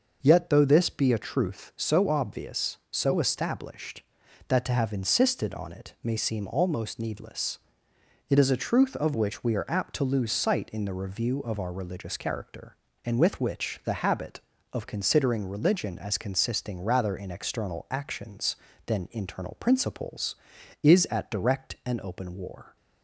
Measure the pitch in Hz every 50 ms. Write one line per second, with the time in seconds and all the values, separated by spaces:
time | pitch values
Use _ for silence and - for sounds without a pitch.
0 | _ _ _ _ - 135 165 180 - - 151 147 147 135 143 175 175 - - -
1 | 139 127 120 107 - - - 139 110 90 95 - - - _ - - - 151 175
2 | 202 175 151 147 127 107 - - 73 62 - - - - - _ _ _ - -
3 | - 180 185 185 131 - - - 170 170 143 - - - - - - - - -
4 | _ _ _ _ _ _ - - - _ 131 127 - - 123 123 113 104 107 98
5 | 92 - - - 262 247 - - 113 98 90 85 82 85 - - - - - _
6 | - 117 113 110 - - 110 107 101 107 - 131 180 190 156 117 110 - - -
7 | 113 110 104 - - - - - - - - - _ _ _ _ _ _ _ _
8 | _ _ _ _ _ _ 143 143 135 135 131 123 - - 233 254 269 262 - -
9 | 143 160 139 113 107 101 - - - 120 110 101 - - 156 185 - - - -
10 | 143 131 135 135 120 110 - - - 220 196 113 - - - 110 101 98 92 92
11 | 95 95 98 107 117 120 131 139 - 113 110 107 95 90 90 95 92 87 92 90
12 | - - - - - 156 - - - _ - - - - _ _ _ _ _ _
13 | _ 120 120 117 151 208 - - 127 107 80 - - - - - _ 113 101 -
14 | - 196 165 110 82 76 _ - _ _ _ _ _ _ - - - - - 104
15 | 98 - - - - 123 120 110 101 92 98 104 120 180 214 - - 98 87 82
16 | 85 101 - - - - 98 - - - 107 - - - 95 90 90 107 120 127
17 | 113 104 95 - 101 92 87 90 - - - 123 107 92 85 82 - _ 127 139
18 | 143 - - - 110 104 101 98 - - - _ - - - _ _ - 113 98
19 | 90 - - 117 98 - - - 92 - - _ - 240 262 254 - - - -
20 | - 50 - - - - - _ _ - - - - - - _ - 147 175 190
21 | 180 - - 107 - _ - 98 90 120 131 - - _ - _ _ 127 123 107
22 | 92 98 87 - 95 90 87 98 92 80 - - - - _ _ _ _ _ _